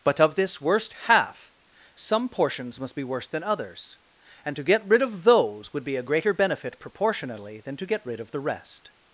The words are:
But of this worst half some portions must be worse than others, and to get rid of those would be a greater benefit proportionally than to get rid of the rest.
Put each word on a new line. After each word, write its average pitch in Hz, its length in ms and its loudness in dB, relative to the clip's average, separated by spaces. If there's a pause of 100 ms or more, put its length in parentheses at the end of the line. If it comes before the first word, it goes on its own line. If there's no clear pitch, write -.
But 143 160 2
of 156 160 6
this 190 240 0
worst 190 340 0 (120)
half - 460 2 (440)
some 233 340 0
portions 131 500 -2
must 131 180 -6
be 139 80 -6
worse 123 240 -6
than 160 160 -6
others, 151 540 -6 (480)
and 143 100 -4
to 143 80 -6
get 202 240 2
rid 226 140 6
of 208 220 -4
those 120 500 4
would 139 100 -4
be 135 120 -4
a 123 80 -4
greater 156 300 2
benefit 165 460 -2
proportionally 113 800 -4
than 135 160 -10
to 190 100 -8
get 208 200 -4
rid 117 140 -6
of 110 120 -12
the 147 80 -6
rest. - 520 -8 (220)